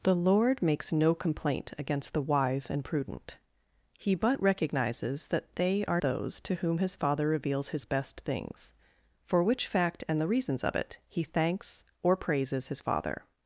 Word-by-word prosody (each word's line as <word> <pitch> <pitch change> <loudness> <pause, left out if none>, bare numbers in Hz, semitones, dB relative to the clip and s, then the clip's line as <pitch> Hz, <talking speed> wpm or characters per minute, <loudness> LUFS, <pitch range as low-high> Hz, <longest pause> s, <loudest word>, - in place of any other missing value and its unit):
The 185 0 +5
Lord 205 +9 +4
makes 160 -2 +1
no 160 0 +5
complaint 155 -4 -2
against 145 -1 -3
the 155 - +1
wise 135 -2 +1
and 140 0 -2
prudent; 140 -1 -5 0.6
he 195 -2 +2
but 230 +9 +2
recognizes 140 -8 +1
that - - -3
they 190 +3 +2
are 175 - +1
those 135 -5 -1
to 185 - -2
whom 165 -1 0
his 185 -1 +1
father 145 +1 +1
reveals 140 -3 0
his 150 -4 -3
best 135 -2 -2
things; - - -4 0.5
for 175 -1 +3
which 240 +6 +2
fact 175 -3 0
and 155 -1 +1
the 160 - 0
reasons 255 +4 +1
of - - 0
it, - - -4
he 170 -4 -2
thanks, 170 +5 -1 0.2
or 180 +1 +5
praises 135 -6 -1
his - - -4
father. - - -2
160 Hz, 175 wpm, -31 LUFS, 140-185 Hz, 0.6 s, The